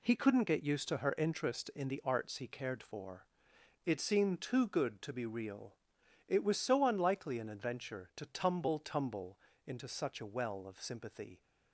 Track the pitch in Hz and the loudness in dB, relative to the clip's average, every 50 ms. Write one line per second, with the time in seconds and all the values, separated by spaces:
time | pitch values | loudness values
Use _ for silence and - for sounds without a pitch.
0 | _ - 233 - - 269 247 254 214 - 160 - 151 143 147 143 - - 160 - | _ 4 2 6 6 6 6 6 4 4 2 2 2 0 0 0 0 -2 -2 0
1 | - 143 - - 156 160 156 - - 131 117 - - - - 143 139 135 135 139 | 2 0 2 2 2 0 2 0 -2 -2 -2 -2 -10 -10 -6 -4 -2 -2 -2 -2
2 | - 131 131 117 - - - - 131 123 - - 135 131 127 110 - - - 104 | 0 0 0 0 0 -4 -8 -10 -8 -10 -8 -6 -4 -4 -4 -6 -8 -10 -10 -10
3 | 95 95 92 92 - _ _ _ _ _ _ - - _ _ _ _ 170 160 147 | -8 -10 -12 -14 -16 _ _ _ _ _ _ -20 -20 _ _ _ _ 0 0 0
4 | - - 208 202 202 196 185 170 - - 247 262 247 202 - 170 139 117 107 98 | 0 2 4 4 4 4 2 -2 -2 2 4 4 4 4 4 2 2 2 0 -6
5 | - - 131 123 120 113 110 117 110 107 101 104 107 104 _ _ _ _ _ _ | -10 -6 -4 -4 -4 -2 -2 -2 -4 -4 -6 -8 -12 -16 _ _ _ _ _ _
6 | _ _ _ _ _ - 170 202 208 202 208 - - - 254 285 277 254 226 190 | _ _ _ _ _ 2 2 2 4 4 2 2 4 4 6 6 6 4 4 4
7 | 175 180 196 - - 156 127 117 110 107 107 104 - 120 120 123 - - 113 98 | 2 2 2 0 -2 -4 -4 -2 -2 -6 -8 -4 -4 -4 -4 -4 -6 -8 -10 -10
8 | 92 - _ - 151 - - - - 185 180 180 151 139 160 151 - - - 147 | -10 -12 _ -14 -14 -12 -8 0 0 0 2 2 0 0 0 -2 -4 -2 -2 0
9 | 139 127 107 101 90 90 101 _ _ _ _ _ _ - 131 117 - 123 - - | 0 0 -2 -4 -6 -8 -12 _ _ _ _ _ _ -10 -10 -8 -8 -10 -6 -4
10 | 151 135 - - 113 104 101 127 123 110 101 98 92 95 92 - - - 127 113 | -6 -6 -6 -8 -12 -6 -4 -2 -2 -2 -4 -6 -8 -10 -12 -12 -10 -10 -8 -8
11 | 120 107 _ - 104 78 - _ _ _ _ _ _ _ | -10 -12 _ -10 -12 -12 -12 _ _ _ _ _ _ _